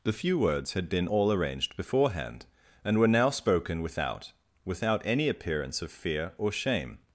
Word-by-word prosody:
The 110 - +1
few 175 +12 0
words 70 +2 0
had 95 -3 -2
been 90 -1 0
all 105 +3 +3
arranged 70 -8 -1
beforehand, 125 - 0 0.4
and 105 +2 +2
were 115 0 +7
now 120 +4 +6
spoken 85 -10 0
without 80 0 -5 0.3
without 105 +4 0
any 140 +7 +2
appearance 75 -3 -3
of - - -7
fear 80 +3 -4
or 105 0 -1
shame. - - -2
100 Hz, 170 wpm, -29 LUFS, 80-110 Hz, 0.4 s, were